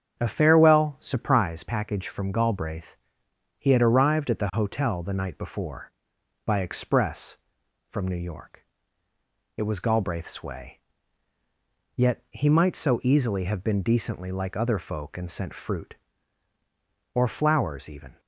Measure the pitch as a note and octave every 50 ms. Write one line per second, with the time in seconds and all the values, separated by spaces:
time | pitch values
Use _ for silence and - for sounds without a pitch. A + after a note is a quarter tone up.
0 | _ _ _ _ A#2+ A2+ - - D3+ D#3 D#3+ E3 D#3+ D#3+ D#3 D3+ D#3 D3+ C#3 _
1 | - - - B2+ - - C#3 A#2+ G2 E2+ E2+ D#2+ - - A#2+ G#2+ G#2 - G#2 G2
2 | - - - - G2 G2 F#2+ A2+ A2+ A#2 G#2+ F2+ E2 D#2+ D#2 F2 - - - _
3 | _ _ _ _ _ _ _ _ _ _ _ _ _ C#3 C3 A#2+ A#2+ A#2 A#2 C3
4 | C3+ D3 D#3 D#3 C#3+ - A2 - G#2 G2 - A2+ G#2+ G2+ - - D3 A#2+ G2 F2
5 | E2+ G2 G2 G2 F#2+ F#2 D#2+ _ F2+ - - G#2 F#2 D#2 C2 A#1+ - - _ _
6 | _ _ _ _ _ _ _ _ _ - G#2 G2+ F#2 F2 - - - _ C#3+ C3
7 | G#2+ D#2+ D2 - - - - _ _ _ _ _ _ _ _ _ _ _ - G#2+
8 | F#2 F#2 F2+ F2 F2 E2+ D#2 - - - - _ _ _ _ _ _ _ _ _
9 | _ _ _ _ _ _ _ _ _ _ _ - G#2+ G#2+ G#2+ F#2 - A#2 A2 A2+
10 | F#2+ F#2 E2+ E2+ D#2+ - - - - C#2 C2+ C2 B1 - - _ _ _ _ _
11 | _ _ _ _ _ _ _ _ _ _ _ _ _ _ _ _ _ _ _ -
12 | B2 B2 A#2+ _ _ _ - - D3 D3 D3+ D#3+ F3 F#3 - - - D3+ B2 -
13 | - B2 C#3 D3 B2 A#2+ G2+ F#2+ F#2 F2+ G#2 F#2 - A2 G#2 G2+ F2+ - A#2 A#2
14 | - - F#2+ - F2+ F#2 F#2 F#2+ F#2+ F#2+ - G#2 A2+ A2 A2 F#2 - - F2 D2+
15 | D2 - - F2 F2+ E2+ - - G2 E2+ - - - - G2+ E2+ - _ - _
16 | _ _ _ _ _ _ _ _ _ _ _ _ _ _ _ _ _ _ _ _
17 | _ _ _ B2 B2+ A#2 - - D3+ D3+ D#3 D3 G#2 D#2+ C#2+ C2+ - - D2 C#2+
18 | D2 C2 B1 _ _